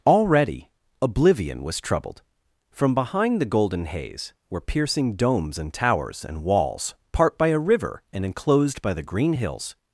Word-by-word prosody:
Already 150 - +4 0.3
oblivion 130 - +3
was 80 +4 -4
troubled; - - -5 0.5
from 135 -2 +1
behind 200 - +1
the - - +1
golden 100 -6 0
haze 80 - -9 0.2
were - - -6
piercing 145 -6 -1
domes 105 - 0
and 80 -1 -7
towers 80 - -1
and 75 +3 -10
walls, 100 +3 0 0.2
part 165 -1 +3
by 160 0 +4
a 155 -1 +2
river 220 +10 +1
and 95 -1 -5
enclosed 140 - +1
by 100 -4 -1
the 80 - -7
green 145 - 0
hills. 125 -9 -5
130 Hz, 155 wpm, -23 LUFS, -, 0.5 s, Already